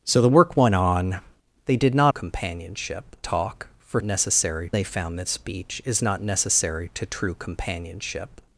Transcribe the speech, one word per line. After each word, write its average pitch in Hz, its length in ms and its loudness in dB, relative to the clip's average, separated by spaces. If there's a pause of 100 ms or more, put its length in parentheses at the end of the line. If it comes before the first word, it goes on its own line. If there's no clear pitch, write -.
So - 160 4
the 120 80 6
work 165 280 6
went 120 180 6
on. 92 440 2 (480)
They 135 100 2
did 127 180 2
not 143 180 6
companionship 90 1120 -6
talk, - 480 -4 (180)
for 123 160 0
necessary 87 680 0
they 101 120 0
found 85 360 -4
that 92 80 -6
speech - 560 -8
is 113 180 -2
not 101 200 0
necessary 87 720 -2
to - 120 -6
true - 280 -4
companionship. - 1080 -8 (160)